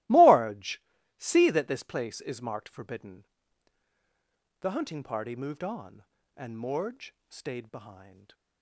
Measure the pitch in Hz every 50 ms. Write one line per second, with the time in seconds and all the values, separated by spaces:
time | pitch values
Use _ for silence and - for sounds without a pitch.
0 | _ - 226 330 349 294 180 123 113 110 104 104 98 - - - _ _ _ _
1 | _ _ _ _ - - - 339 349 330 160 156 135 - 139 120 - - - 147
2 | 120 113 - - - 156 131 113 123 120 107 107 _ - - - 117 - 120 110
3 | - 98 92 95 98 _ _ _ _ _ _ _ _ _ _ _ _ _ _ _
4 | _ _ _ _ _ _ _ _ _ _ _ _ - 190 196 302 320 - 160 147
5 | 131 - 120 107 110 120 120 120 135 143 151 147 180 190 233 190 104 92 87 -
6 | _ _ _ _ _ _ _ - 135 117 113 113 117 127 139 156 190 226 247 -
7 | - - _ _ _ _ - - - 147 127 120 117 110 - 120 104 110 98 95
8 | 95 98 92 95 98 - - _ _ _ _ _